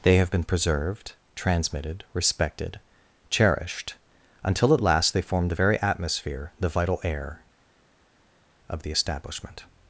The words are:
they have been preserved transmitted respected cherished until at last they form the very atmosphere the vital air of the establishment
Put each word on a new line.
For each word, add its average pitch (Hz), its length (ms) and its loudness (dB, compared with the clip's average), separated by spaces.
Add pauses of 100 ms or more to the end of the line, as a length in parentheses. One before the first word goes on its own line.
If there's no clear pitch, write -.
they 92 120 8
have 92 160 4
been 87 160 0
preserved 82 680 -2 (200)
transmitted 82 760 -2
respected 85 680 -2 (500)
cherished - 640 0 (500)
until 117 280 4
at 147 80 4
last 82 320 2
they 95 80 2
form 87 280 0
the 85 60 -2
very 98 280 2
atmosphere 80 800 -4
the 87 100 0
vital 87 340 0
air 71 400 -6 (1300)
of 80 120 -8
the 76 100 -8
establishment - 720 -6 (260)